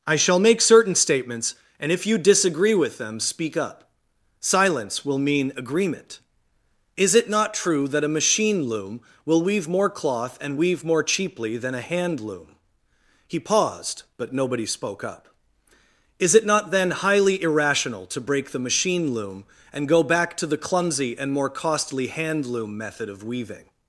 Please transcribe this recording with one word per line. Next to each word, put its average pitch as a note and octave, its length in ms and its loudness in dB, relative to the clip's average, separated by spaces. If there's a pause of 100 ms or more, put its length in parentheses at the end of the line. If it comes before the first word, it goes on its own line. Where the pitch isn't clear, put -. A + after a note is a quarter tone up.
I D#3 80 2
shall F3+ 240 4
make A3+ 220 6
certain A3+ 340 8
statements, A#2+ 580 0 (260)
and D3+ 120 -4
if F3+ 160 -2
you A3 100 2
disagree F#3 560 4
with D3+ 240 2
them, A2 220 -10
speak D#3 360 -6
up. - 340 -6 (500)
Silence E3+ 680 0
will C#3 140 0
mean C#3 360 0
agreement. D3 640 -6 (760)
Is F#3 160 2
it A3+ 160 4
not G#3+ 240 0
true C#3+ 340 0
that D3 160 0
a D3+ 120 -2
machine F#3 520 2
loom A2 340 -6 (260)
will E3 160 4
weave G3 240 -2
more F#3+ 240 0
cloth B2+ 500 -4
and C#3+ 160 -6
weave E3 300 0
more D#3+ 180 2
cheaply A#2+ 540 -4
than B2+ 160 -6
a B2 80 -8
hand F3 400 -4
loom?" F2+ 340 -12 (720)
He E3 120 -4
paused, C3 640 0 (120)
but A#2+ 160 -8
nobody B2+ 340 -2
spoke G2+ 380 -8
up. G2+ 240 -12 (920)
"Is F#3 160 2
it A3 120 8
not G#3 260 2
then F#3 200 2
highly G3 500 2
irrational D3 640 0
to C3 160 -8
break C3+ 300 -2
the C3+ 80 -6
machine D#3+ 520 -2
loom G2 320 -6 (260)
and C#3+ 160 -6
go E3 160 6
back E3+ 360 0
to E3+ 80 -6
the D3+ 120 -2
clumsy C#3+ 600 -2
and C#3 160 -4
more C3+ 160 -2
costly C#3 580 -4
hand D#3 380 -4
loom A2+ 320 -6
method G#2+ 320 -10
of G2 120 -14
weaving?" A2+ 440 -10 (220)